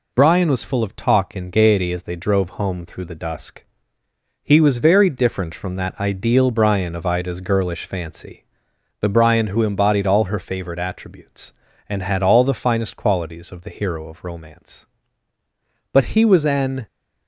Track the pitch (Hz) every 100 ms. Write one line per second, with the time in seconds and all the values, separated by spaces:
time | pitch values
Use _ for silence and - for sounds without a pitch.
0 | _ - 147 180 170 131 - 127 107 -
1 | - 110 95 98 90 107 110 101 90 90
2 | - 87 104 101 95 - 101 90 85 -
3 | 87 82 82 80 - - _ _ _ _
4 | _ _ _ _ - 151 151 120 151 190
5 | 196 127 123 - 85 - 92 92 92 -
6 | 101 95 113 123 131 113 107 101 87 85
7 | 87 87 90 90 92 98 90 85 - 92
8 | 82 - - 90 _ _ _ _ _ _
9 | 107 107 117 113 110 104 107 101 101 104
10 | 98 101 98 101 - 95 87 87 90 -
11 | 87 - - - - _ _ _ _ 101
12 | 92 95 92 113 127 127 123 117 113 -
13 | 110 92 82 87 85 90 - - 98 80
14 | 80 82 90 85 78 - - - _ _
15 | _ _ _ _ _ _ _ _ _ 139
16 | - 220 226 180 143 139 135 120 113 _
17 | _ _